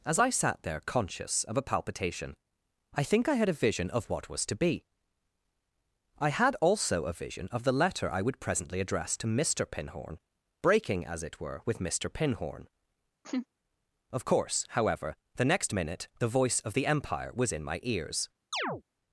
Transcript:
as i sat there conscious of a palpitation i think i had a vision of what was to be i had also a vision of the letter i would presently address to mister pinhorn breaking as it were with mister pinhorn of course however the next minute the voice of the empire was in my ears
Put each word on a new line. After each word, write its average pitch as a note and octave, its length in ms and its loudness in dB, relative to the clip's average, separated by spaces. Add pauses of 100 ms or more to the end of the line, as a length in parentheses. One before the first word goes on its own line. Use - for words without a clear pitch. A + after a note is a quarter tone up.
as - 140 0
i B3+ 140 6
sat - 320 0
there D#2 180 -4
conscious - 600 0
of A2 140 -2
a A2+ 40 2
palpitation F2 720 -4 (600)
i D3 100 2
think A3+ 260 4
i D4 60 2
had A3 140 4
a E3 140 0
vision F#2 280 2
of - 180 -2
what D#2+ 200 -4
was - 180 -4
to G#2+ 80 -2
be D3+ 300 0 (1300)
i D3+ 120 2
had A#3 300 4
also D#3 460 4
a E2+ 80 -2
vision - 380 -8
of A#2+ 120 -2
the C3 80 4
letter C3+ 400 2
i F#2 100 0
would B2 180 0
presently F2+ 400 -2
address F#2+ 380 -2
to - 100 -4
mister A#2 380 2
pinhorn D#2+ 520 -8 (440)
breaking D3+ 440 4
as E2 180 -6
it - 160 -10
were C#2+ 260 -8
with A2+ 140 0
mister F2 300 -2
pinhorn A2 560 -2 (1400)
of - 140 -4
course - 460 2
however E2 440 0 (220)
the B2+ 80 2
next D3+ 300 2
minute E2+ 360 -2 (120)
the A#2+ 80 2
voice B2+ 320 2
of G#2+ 140 -6
the C3+ 120 2
empire D#2+ 480 -2
was A#2+ 180 0
in D#2 120 -4
my D2+ 180 -4
ears G#2+ 460 -2 (840)